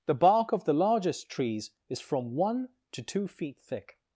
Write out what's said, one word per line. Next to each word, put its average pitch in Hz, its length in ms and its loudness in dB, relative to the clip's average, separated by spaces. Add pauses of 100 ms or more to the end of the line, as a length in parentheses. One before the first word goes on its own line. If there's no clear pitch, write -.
The 151 80 2
bark 208 360 4
of 202 120 0
the 156 100 2
largest 185 560 2
trees 110 460 -4 (120)
is 131 140 -8
from 123 320 -4
one 226 360 -2 (220)
to - 120 -12
two 196 240 -4
feet - 320 -10
thick. - 400 -10 (160)